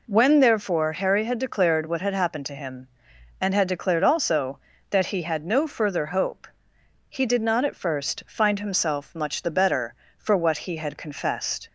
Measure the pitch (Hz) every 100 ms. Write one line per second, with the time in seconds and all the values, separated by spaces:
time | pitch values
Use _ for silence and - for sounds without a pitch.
0 | - 202 262 302 254 220 - 165 156 160
1 | 190 202 220 240 254 - 175 160 156 165
2 | 196 190 175 147 - 143 139 131 127 _
3 | _ - - - 190 196 185 180 190 170
4 | 196 311 - 160 131 139 _ _ _ 196
5 | 185 190 165 160 160 240 320 - 214 175
6 | 147 180 165 - - _ _ _ _ _
7 | _ - 254 240 226 226 277 - 175 147
8 | - - - - 208 196 208 185 165 143
9 | - 165 151 - 170 156 190 139 117 _
10 | _ _ - 196 165 151 - 160 151 147
11 | 156 139 160 120 - - -